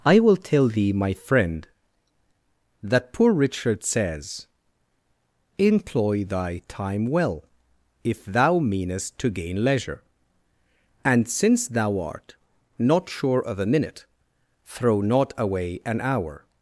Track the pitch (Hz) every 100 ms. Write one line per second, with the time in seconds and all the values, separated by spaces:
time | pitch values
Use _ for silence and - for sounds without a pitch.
0 | 143 202 226 185 - 147 131 110 101 98
1 | 98 95 - 131 87 80 - _ _ _
2 | _ _ _ _ _ _ _ _ 98 123
3 | - - 233 180 135 - 123 104 - 120
4 | 95 76 71 - - _ _ _ _ _
5 | _ _ _ _ _ - 202 208 - 127
6 | 104 104 95 95 90 87 - - 98 101
7 | 117 165 151 80 _ _ _ _ _ _
8 | 117 110 - 107 147 175 131 98 90 92
9 | - - 127 92 85 92 123 139 - 71
10 | _ _ _ _ _ _ _ _ _ _
11 | 135 123 110 - 208 240 - 117 107 98
12 | 78 - - - _ _ _ - 120 170
13 | 180 - 139 127 - 98 98 147 110 -
14 | _ _ _ _ _ _ _ - 120 104
15 | 104 127 135 - 107 95 87 90 - 113
16 | 123 131 80 71 _ _